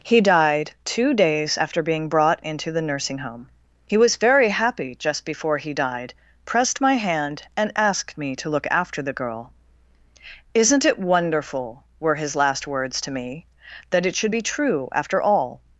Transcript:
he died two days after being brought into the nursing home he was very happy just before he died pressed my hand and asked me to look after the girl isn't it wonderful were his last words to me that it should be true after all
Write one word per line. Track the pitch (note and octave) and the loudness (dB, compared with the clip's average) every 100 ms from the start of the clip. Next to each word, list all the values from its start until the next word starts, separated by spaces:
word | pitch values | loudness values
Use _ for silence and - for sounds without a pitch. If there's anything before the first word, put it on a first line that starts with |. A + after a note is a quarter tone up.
he | - A#3 | 4 4
died | G3 F3 D#3 D3+ D3+ _ | 6 6 4 2 -2 _
two | - - C4 | -6 0 2
days | A#3+ E3 D3+ D3+ - | 4 4 2 -2 -2
after | D#3 F3 | -2 -2
being | D#3 D#3+ D#3 | 0 -2 0
brought | D#3+ D#3 E3+ | 4 4 2
into | D#3 D3+ E3 | -4 -8 -4
the | D#3+ | -4
nursing | D#3 C#3 - C3+ | -2 -4 -6 -6
home | C3 A#2+ A#2+ _ _ _ | -8 -12 -18 _ _ _
he | _ G#3 | _ 4
was | A#3 | 4
very | - A3 C#4 A3+ | 4 4 4 4
happy | G3 A#3+ - C3+ | 2 -2 -2 -10
just | B2 D3+ D3 | -4 -4 -4
before | - D3 D#3+ D3 | -8 -4 -2 -2
he | D3 | -2
died | C#3+ C3 B2 B2 - _ _ | -2 -2 -4 -10 -16 _ _
pressed | - A#3 B3+ - | -2 0 0 0
my | C4+ | 0
hand | C4 G#3 D#3+ D3 D3+ - - | 2 0 -2 -2 -6 -10 -4
and | G#3+ | -2
asked | G#3 G#3+ F#3 - - | 2 0 0 -8 -8
me | C#3+ C3 | -8 -6
to | D#3+ | -2
look | D3 - | -2 0
after | E3+ F3+ - | -2 -2 -6
the | C#3 C3+ | -8 -6
girl | B2 A2+ A#2 _ _ _ _ _ _ _ - - _ | -6 -8 -12 _ _ _ _ _ _ _ -20 -20 _
isn't | A3+ A3+ C#4 | 0 4 4
it | - - | 2 0
wonderful | F3+ F3+ E3+ D#3 C#3+ C3+ B2 B2+ _ _ | 2 2 2 -2 -2 -8 -8 -14 _ _
were | D#3 | -2
his | D3+ D3+ C#3+ | 0 -2 0
last | C#3 C3+ | 0 0
words | D3 C3+ C3 - | -4 -4 -4 -6
to | - | -6
me | C3+ B2 D3 _ _ - - _ | -8 -8 -12 _ _ -20 -20 _
that | F3+ | 0
it | F3+ | 0
should | - A3 | -2 -2
be | A#3 | -2
true | A3 - D4 D#3 B2+ | -4 -2 0 0 -2
after | C#3 D3 F#3+ | -4 0 0
all | G#3 G3+ B2 - _ | 2 2 0 -8 _